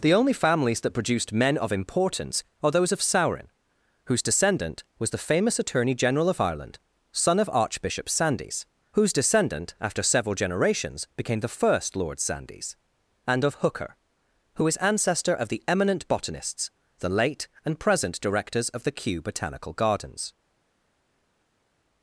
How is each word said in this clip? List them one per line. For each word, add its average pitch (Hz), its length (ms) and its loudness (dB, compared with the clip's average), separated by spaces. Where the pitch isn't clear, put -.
The 156 140 6
only 254 180 4
families 151 480 2
that - 140 -2
produced 117 360 0
men 127 260 2
of 107 140 -2
importance 104 720 -2
are 151 80 4
those 180 200 2
of 190 100 -2
Saurin, 156 480 0
whose 120 180 0
descendant 147 600 0
was 113 140 -2
the 113 60 -6
famous 185 420 0
Attorney 131 340 0
General 131 340 2
of 185 140 0
Ireland; 78 380 -2
son 175 280 2
of 214 100 0
Archbishop - 600 -2
Sandys, - 560 -2
whose 208 200 4
descendant 131 640 0
after 104 220 -4
several 107 320 2
generations 92 840 -2
became 110 260 -2
the 113 60 -4
First - 480 0
Lord 82 240 -4
Sandys; 64 560 -8
and 127 160 2
of 143 120 0
Hooker, - 400 -2
who 165 100 2
is 160 120 2
ancestor 185 580 2
of 113 140 -4
the 113 180 -4
eminent 190 400 0
botanists, - 640 -4
the 87 100 -2
late 113 380 0
and 160 160 -4
present 180 400 0
Directors 104 500 -2
of 120 140 -8
the 147 80 0
Kew 87 300 -4
Botanical 80 520 -6
Gardens. 101 600 -2